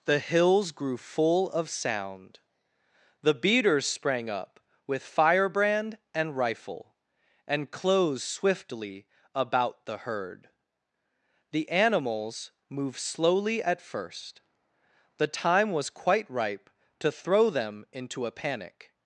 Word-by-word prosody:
The 145 0 +4
hills 175 +5 +4
grew 140 -4 -5
full 170 +7 +1
of 165 -1 -2
sound. 95 -8 -5 0.8
The 155 0 +4
beaters 185 - +4
sprang 125 -5 -1
up 100 - -8 0.3
with 135 -1 -3
firebrand 200 +6 +3 0.2
and 160 -2 -2
rifle, 120 -3 -4 0.5
and 145 -1 -2
closed 185 -9 +2
swiftly 110 - -3 0.3
about 125 -2 0
the - - -7
herd. - - -8 1.0
The 155 0 -2
animals 140 - +1 0.2
moved 135 -2 -5
slowly 195 +7 +1
at 175 0 0
first. 175 - -10 0.8
The 150 - +2
time 185 +7 +3
was 150 -6 -2
quite 195 +2 +1
ripe 110 -6 -4 0.3
to 150 - +1
throw 205 +9 +4
them 105 - -4
into 125 -1 -7
a 115 - -5
panic. - - -7
155 Hz, 115 wpm, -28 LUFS, 125-185 Hz, 1.0 s, The